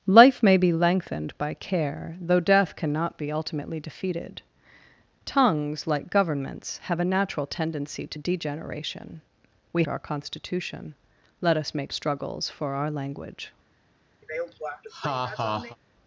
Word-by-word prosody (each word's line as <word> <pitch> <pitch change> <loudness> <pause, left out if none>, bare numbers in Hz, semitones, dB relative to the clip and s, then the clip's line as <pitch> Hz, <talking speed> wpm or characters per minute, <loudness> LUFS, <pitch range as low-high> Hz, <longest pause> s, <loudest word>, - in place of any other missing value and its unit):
Life 235 +6 +11
may 195 -4 +8
be 180 -2 +4
lengthened 165 - +1
by 150 +1 -2
care, 165 -2 -3
though 180 0 +4
death 195 +1 +5
cannot 160 +1 -2
be 150 -1 -4
ultimately 155 0 -4
defeated: 170 +3 -6 0.8
tongues, 155 - +2
like 150 +1 -1
governments, 160 -9 0
have 175 -1 -2
a 175 - +2
natural 190 -5 +1
tendency 155 -1 -4
to 150 - -9
degeneration; 155 -1 -5 0.5
we 170 -1 +4
our - - -3
constitution, 150 +2 -6 0.5
let 170 -3 +4
us 155 0 -3
make 140 -2 -4
struggles 145 -2 -3
for 145 -3 -5
our 145 +2 -1
language. 140 -2 -8
160 Hz, 115 wpm, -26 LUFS, 150-180 Hz, 0.8 s, Life